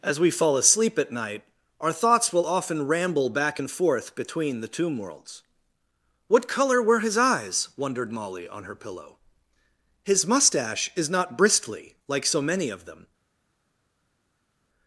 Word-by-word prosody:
As 145 +1 -2
we 175 -1 +4
fall 155 -3 +1
asleep 220 - +5
at - - -2
night, 110 -3 -8 0.4
our 160 +1 -2
thoughts 235 +6 +3
will 175 -1 +1
often 170 -4 -3
ramble 160 -4 -1
back 145 +3 -2
and 140 -1 -7
forth 180 +3 -2
between 145 -8 -6
the 110 - -10
tomb 165 -1 -4
worlds. - - -14 0.9
"What 475 - +3
color 260 -2 +1
were 230 0 +3
his 225 -1 -2
eyes?" 235 - +1
wondered 125 -4 -6
Molly 95 -6 -10
on - - -15
her - - -13
pillow. - - -16 0.9
"His 195 -1 +3
mustache 205 - +2
is 165 -2 -2
not 180 -1 -2
bristly 205 +2 +1
like 140 -1 -2
so - - +2
many 175 +3 -2
of 95 -4 -13
them. - - -21
165 Hz, 155 wpm, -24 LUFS, 135-205 Hz, 0.9 s, asleep